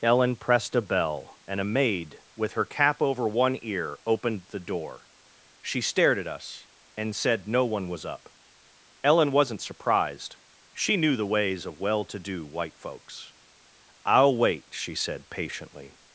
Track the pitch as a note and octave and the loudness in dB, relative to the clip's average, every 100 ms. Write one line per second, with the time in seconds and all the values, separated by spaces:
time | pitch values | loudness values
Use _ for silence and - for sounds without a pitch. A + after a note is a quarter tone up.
0 | A#2 B2 B2 B2 - A#2+ - B2+ G2 F#2+ | 6 6 4 0 4 4 4 -2 2 0
1 | D#2+ D2 - - - G2 G2+ A#2+ C3 F#2+ | 2 -2 -8 -18 -6 -4 0 2 0 0
2 | D#2+ - _ - A2 A2+ G#2 - D3 D3 | -6 -16 _ -6 -4 -2 -4 2 2 2
3 | C#3+ B2+ A2+ A2 B2+ C3 A2+ F#2+ D#2 D2 | -2 0 0 2 2 0 -4 -4 -4 -6
4 | - A2+ A#2 G#2+ F2 G2+ F2 F2+ D#2 B1 | -2 0 0 -4 -8 -12 -6 -6 -6 -12
5 | _ _ _ _ _ _ - B2+ - - | _ _ _ _ _ _ -8 -4 -2 2
6 | D#3+ A2 E2 D2 - - - _ _ - | 4 2 -4 -10 -12 -16 -20 _ _ -8
7 | A2 G#2 C3 A2 F#2 B2 B2 G#2+ F2+ E2+ | -6 -2 0 0 0 0 2 -2 -4 -6
8 | F2 C#2 - _ _ _ _ _ _ _ | -8 -10 -14 _ _ _ _ _ _ _
9 | C#3 E3 D3 C3+ C3 A2 - - - A2 | 2 4 4 4 2 -2 -10 -6 2 2
10 | D#2 C#2+ - - _ _ _ - - G#3 | 2 -4 -16 -18 _ _ _ -6 -2 2
11 | D#3 B2 G2+ G#2+ G2+ F#2 F2+ D#2 G2 G#2+ | 2 2 2 2 0 -2 -6 -4 0 0
12 | G2+ G2+ F#2 F#2 D2+ D#2+ E2 _ - C2+ | -2 -8 -6 -6 -6 -6 -8 _ -12 -12
13 | - - - _ _ _ _ _ _ _ | -16 -18 -18 _ _ _ _ _ _ _
14 | G2+ A#2 C#3 A#2+ A2+ D#2 _ - - D#2+ | 4 6 6 4 2 2 _ -10 -8 -6
15 | - C#2+ - - D#2+ - D2+ D2 C#2 _ | -6 -8 -8 -8 -8 -8 -12 -16 -18 _
16 | _ | _